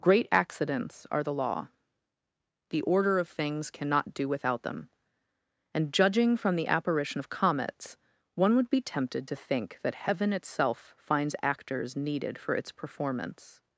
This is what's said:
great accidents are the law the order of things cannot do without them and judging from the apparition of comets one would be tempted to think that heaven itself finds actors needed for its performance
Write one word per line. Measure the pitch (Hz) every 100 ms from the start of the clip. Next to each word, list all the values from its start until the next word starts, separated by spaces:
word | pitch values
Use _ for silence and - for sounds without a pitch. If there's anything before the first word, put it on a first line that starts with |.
great | 175 202 -
accidents | 185 180 - 147 135 - - -
are | 147
the | 147
law | 143 123 87 - _ _ _ _ _ _ _ _ _ _
the | 156
order | - 190 196 190
of | 175
things | - 147 151 151
cannot | - 147 143 -
do | - 139
without | 143 127 123
them | - - 151 _ _ _ _ _ _ _ _
and | 156 151
judging | 143 196 208 233 240
from | 202 175
the | 156
apparition | 160 - 156 147 143
of | 135
comets | - 185 135 120 _ - - _ _ _
one | - 196
would | 240 247
be | 262
tempted | - 147 127 -
to | 135 139
think | - 131 104 -
that | 131
heaven | - - 165 208
itself | 196 - - 135 117 - _
finds | - 151 147 -
actors | 143 139 - 131 117
needed | 139 143 143 135 131
for | - 139
its | -
performance | - - - 143 127 - - - - _